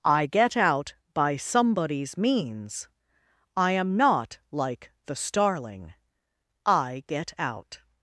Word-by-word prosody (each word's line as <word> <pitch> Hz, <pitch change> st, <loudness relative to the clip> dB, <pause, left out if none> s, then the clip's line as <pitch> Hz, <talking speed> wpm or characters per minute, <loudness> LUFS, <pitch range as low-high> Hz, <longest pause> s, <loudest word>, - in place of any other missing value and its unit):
I 150 Hz, 0 st, +5 dB
get 230 Hz, -, +3 dB
out 145 Hz, -10 st, +2 dB, 0.2 s
by 145 Hz, -2 st, +1 dB
somebody's 165 Hz, -, 0 dB
means; 125 Hz, -, -2 dB, 0.7 s
I 185 Hz, 0 st, +3 dB
am 190 Hz, +1 st, 0 dB
not 265 Hz, -, +3 dB
like 130 Hz, -4 st, -5 dB
the 145 Hz, -, -7 dB
starling; 120 Hz, -, -2 dB, 0.7 s
I 135 Hz, -10 st, +2 dB
get 155 Hz, +1 st, -5 dB
out. -, -, -6 dB
150 Hz, 110 wpm, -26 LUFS, 135-200 Hz, 0.7 s, I